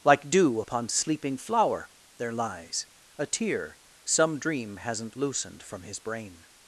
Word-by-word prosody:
Like 145 0 +7
dew 140 -11 +6
upon 120 0 -3
sleeping 145 -2 +1
flower, - - +2 0.3
there 120 -1 -4
lies 95 -8 -3 0.3
A - - -2
tear - - -1 0.3
some 160 -2 +5
Dream 125 -10 -3
hasn't 115 +1 -6
loosened 140 -1 -2
from 105 -4 -12
his 100 +3 -8
brain.' 105 -7 -9
115 Hz, 145 wpm, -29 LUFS, 105-140 Hz, 0.3 s, Like